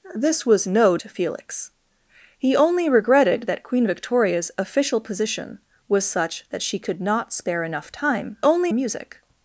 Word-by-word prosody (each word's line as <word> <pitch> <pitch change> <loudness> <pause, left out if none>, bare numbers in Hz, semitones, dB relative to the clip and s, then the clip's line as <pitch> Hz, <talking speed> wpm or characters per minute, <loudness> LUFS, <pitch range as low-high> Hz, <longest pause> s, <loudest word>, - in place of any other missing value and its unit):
This 310 -2 0
was 215 -3 +5
no 195 -2 +4
to - - -12
Felix - - -5 0.7
he 265 -1 +1
only 335 +4 +3
regretted 245 0 +4
that - - -3
Queen 250 -2 0
Victoria's 180 -3 0
official 255 +5 0
position 220 +1 -5 0.3
was 200 -1 +2
such 165 -4 -1
that - - -7
she 200 - -2
could 195 -2 -6
not 210 +5 -2
spare 170 -2 -1
enough 160 -3 -7
time 285 -6 -3
only 340 +3 +3
music. 240 -1 -4
225 Hz, 155 wpm, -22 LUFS, 195-270 Hz, 0.7 s, was